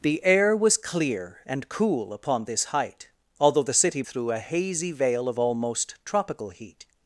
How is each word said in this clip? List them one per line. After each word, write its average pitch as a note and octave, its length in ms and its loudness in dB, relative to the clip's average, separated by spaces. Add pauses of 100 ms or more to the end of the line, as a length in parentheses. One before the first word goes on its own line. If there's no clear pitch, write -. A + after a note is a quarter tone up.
The D#3 220 0
air G3 340 6
was G#3+ 200 4
clear A2+ 680 -4
and C3+ 240 -6
cool C3+ 420 0
upon A2+ 340 -2
this A2 200 -2
height, - 440 -4 (300)
although D3 220 6
the B2+ 200 2
city D3 200 2
through A#2+ 300 -4
a A2+ 80 -2
hazy F3 520 -4
veil B2+ 360 0
of A#2+ 100 -4
almost A#2+ 580 -2 (100)
tropical C#3+ 440 -4
heat. F2+ 360 -18 (200)